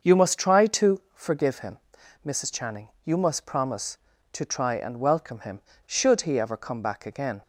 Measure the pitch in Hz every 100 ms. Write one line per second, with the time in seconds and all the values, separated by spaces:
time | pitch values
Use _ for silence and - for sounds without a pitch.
0 | 180 185 180 - 185 190 220 - 202 196
1 | _ _ - 147 143 - 104 - _ _
2 | - _ 147 135 - - 123 104 107 _
3 | - 170 180 147 - 143 131 104 - -
4 | _ _ _ - 151 - 127 117 107 120
5 | 139 160 - 120 110 98 _ _ _ -
6 | 262 233 165 131 110 110 - 120 107 101
7 | 107 - 139 101